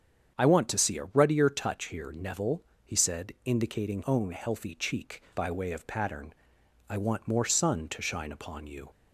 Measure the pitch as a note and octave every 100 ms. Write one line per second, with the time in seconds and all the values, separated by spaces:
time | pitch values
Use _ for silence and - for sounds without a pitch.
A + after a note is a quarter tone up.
0 | _ _ _ - C3 F3 - G#2 - D2+
1 | E2+ C3+ D3 D3+ C#3+ C#3+ G2+ - - E2+
2 | C#2 D#2 F#2+ F#2+ G#2 E3 _ _ _ G#2
3 | - E2+ F#2+ - - A#2+ A2 - G#2 G2
4 | A2+ C3 F#2+ E2+ - A2 F#2+ D#2+ - G#2+
5 | - - - - F2 F2 F#2 E2 - A2
6 | G#2 D2 D2 _ _ _ _ _ _ G2+
7 | G#2 G#2+ - A2+ A#2 - E3 F#2+ D#2 -
8 | - F2 D2+ - - D#2 D2+ C#2 C2+ _
9 | _